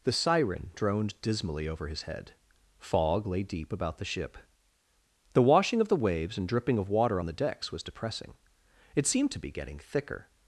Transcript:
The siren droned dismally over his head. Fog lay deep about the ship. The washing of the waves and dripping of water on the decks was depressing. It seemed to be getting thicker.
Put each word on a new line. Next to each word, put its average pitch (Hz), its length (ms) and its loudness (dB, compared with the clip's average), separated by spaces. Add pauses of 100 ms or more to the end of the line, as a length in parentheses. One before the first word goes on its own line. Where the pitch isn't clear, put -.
The 123 80 2
siren 117 600 0
droned 104 480 0
dismally 82 460 -2
over 78 200 -4
his 76 160 -8
head. - 300 -10 (460)
Fog 90 480 2
lay 92 160 0
deep 85 280 -6
about 87 280 -4
the 90 60 -6
ship. - 320 -6 (960)
The 131 80 8
washing 180 380 6
of 214 80 2
the 214 80 4
waves 92 420 0
and 92 100 -2
dripping 120 300 2
of 98 120 0
water 107 300 2
on 87 80 0
the 80 80 -6
decks - 400 -4
was 85 100 -8
depressing. - 520 -10 (600)
It 143 120 0
seemed 269 260 2
to - 60 -8
be 73 120 -8
getting 73 280 -8
thicker. - 500 -6 (180)